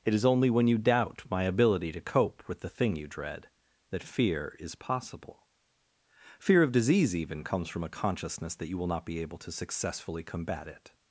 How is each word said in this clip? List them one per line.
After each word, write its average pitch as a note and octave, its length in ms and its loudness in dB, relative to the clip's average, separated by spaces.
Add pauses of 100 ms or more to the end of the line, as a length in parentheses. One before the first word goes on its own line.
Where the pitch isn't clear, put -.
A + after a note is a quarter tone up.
It A2 100 2
is G#2+ 120 2
only B2+ 240 6
when A#2+ 180 4
you A#2 100 4
doubt A#2+ 520 0
my F#2 140 0
ability F#2 480 2
to D#2+ 100 -8
cope - 460 0
with - 140 -8
the - 80 -8
thing A2 260 0
you D2+ 120 -8
dread D2 400 -8 (440)
that F#2 100 -6
fear E2 580 -2
is E2 140 -10
possible. - 720 -8 (920)
Fear F3+ 240 6
of C#3 80 4
disease, B2 440 4
even, D#2 280 -4
comes F2 260 -2
from E2+ 140 -4
a E2 60 -4
consciousness - 680 -4
that E2+ 120 -8
you F2+ 100 -6
will F2+ 100 -2
not E2+ 180 -2
be E2 140 -6
able E2 180 -8
to - 140 -14
successfully - 720 -8
combat E2 440 -8
it. - 240 -18 (180)